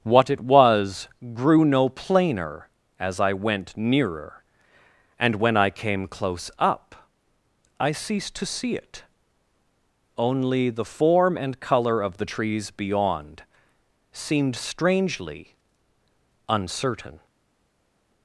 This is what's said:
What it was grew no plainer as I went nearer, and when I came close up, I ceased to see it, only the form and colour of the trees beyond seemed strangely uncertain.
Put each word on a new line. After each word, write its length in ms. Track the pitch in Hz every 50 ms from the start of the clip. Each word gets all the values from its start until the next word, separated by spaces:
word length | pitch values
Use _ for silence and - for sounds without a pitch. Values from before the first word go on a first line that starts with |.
| _
What 280 | 110 117 127 131 -
it 100 | 143 -
was 680 | 107 127 135 143 131 120 110 104 101 98 92 - - - _ _ 127 123 117
grew 300 | 110 127 156 160 160 160
no 260 | 151 139 131 131 127
plainer 800 | - - - - 185 185 180 170 123 92 85 78 73 82 - _ _ _ _ _ _ _
as 220 | 90 95 92 98
I 140 | 101 98 101
went 420 | 95 101 110 107 98 92 - -
nearer, 680 | 104 110 117 131 143 135 95 82 76 73 - - - _ _ _ _ _ _ _ _ _ _ _ _ _ _ _ _
and 180 | 117 120 110
when 220 | 98 110 117 113 104
I 100 | 98 98
came 400 | - - - 107 101 98 95 90
close 420 | - - 110 92 90 87 - - - -
up, 520 | - 190 - - _ _ - - _ _ _ _ _ _ _ _ _ _ _ _ _ _ _ _
I 140 | 127 147
ceased 420 | 151 - - - 214 202 - - -
to 100 | - 202
see 300 | - - - - 247 175
it, 280 | - _ _ - - - _ _ _ _ _ _ _ _ _ _ _ _ _ _ _ _ _ _ _ _ _ _
only 540 | - 117 123 135 135 127 127 131 131 127 123
the 160 | 113 113 104
form 500 | - - - 151 160 170 180 180 185 175
and 240 | - 135 135 123 _
colour 420 | - - 139 123 120 120 113 110
of 140 | 101 98 87
the 100 | - 107
trees 460 | - - - 113 110 107 107 101 -
beyond 760 | _ - 101 98 101 101 101 98 87 76 73 76 78 - - _ _ _ _ _ _ _ _ _ _ _ _ _
seemed 440 | _ - - - 156 147 139 135 123
strangely 1000 | - - - - - 160 180 190 190 190 175 - - 92 80 76 78 80 _ _ _ _ _ _ _ _ _ _ _ _ _ _ _ _ _ _ _ _
uncertain. 720 | - 113 104 92 90 - - - 131 113 - - - 71 85 _ _ _ _ _ _ _ _ _ _ _ _ _ _ _ _ _ _ _ _